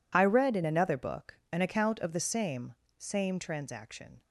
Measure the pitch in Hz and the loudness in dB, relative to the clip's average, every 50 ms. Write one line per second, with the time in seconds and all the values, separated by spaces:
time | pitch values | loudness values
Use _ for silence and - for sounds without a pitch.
0 | _ _ - 180 196 202 202 254 269 269 226 190 165 156 156 165 190 180 147 131 | _ _ 4 6 6 8 6 6 4 4 2 2 0 2 4 2 2 2 0 -2
1 | - 92 62 - - - - _ _ _ - 170 185 180 - 220 214 220 220 - | -2 -6 -6 -6 -10 -16 -20 _ _ _ -2 -2 -2 0 0 0 2 2 0 0
2 | - 170 160 175 - - - 226 214 170 135 123 123 127 120 _ _ _ _ _ | -4 -4 -2 -4 -4 -2 -2 -2 -2 -2 -4 -6 -8 -10 -14 _ _ _ _ _
3 | - - - 202 196 185 185 180 - - 160 147 143 - 127 107 110 _ - - | -12 -4 -2 -2 0 0 -2 -4 -4 -6 -6 -6 -6 -8 -10 -12 -12 _ -16 -16
4 | 127 113 123 123 _ _ | -16 -18 -20 -20 _ _